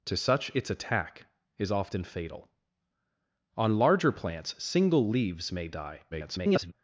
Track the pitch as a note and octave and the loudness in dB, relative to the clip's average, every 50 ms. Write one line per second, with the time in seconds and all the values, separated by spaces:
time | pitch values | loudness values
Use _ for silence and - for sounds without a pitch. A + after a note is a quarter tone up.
0 | _ - G2 F2 - - C3 C3+ - - - C3 - - G2 - - - A#2+ G#2 | _ -4 -4 -2 2 2 0 0 0 -4 -4 -4 -4 -4 -6 -6 -4 -2 -2 -2
1 | E2+ - - - - _ _ _ _ _ _ - G#2 F#2 G#2 G2 F#2+ - - F#2+ | -2 -4 -12 -20 -20 _ _ _ _ _ _ -6 -2 0 0 -2 -2 -2 -4 -6
2 | F2 - - F2+ E2+ D#2+ - - - _ _ _ _ _ _ _ _ _ _ _ | -6 -6 -8 -8 -8 -8 -10 -14 -16 _ _ _ _ _ _ _ _ _ _ _
3 | _ _ _ _ _ _ _ _ _ _ _ - A2+ A2 G#2+ G#2+ A#2+ D3 F#3 F#3+ | _ _ _ _ _ _ _ _ _ _ _ 0 2 2 4 6 6 6 6 6
4 | E3+ D3 G#2 - - F2 E2 D#2+ D#2 - - - - - - F3 F#3+ F#3+ E3 D3 | 4 0 0 0 -6 -6 -6 -6 -8 -10 -10 -10 -10 0 2 4 4 6 6 4
5 | A#2 G#2 A2 B2+ A#2 F#2+ E2+ E2 E2+ - F#2 F2+ E2+ D#2+ E2 D#2+ D2+ D2+ D#2 - | 4 4 2 2 0 0 -2 -6 -8 -6 -6 -6 -6 -6 -8 -8 -8 -8 -12 -14
6 | - _ E2 D#2+ D#2 - - F#2 F3+ G3+ F#3+ - G2+ E2+ - _ | -12 _ -8 -8 -8 -6 -6 -2 2 2 2 2 2 -4 -14 _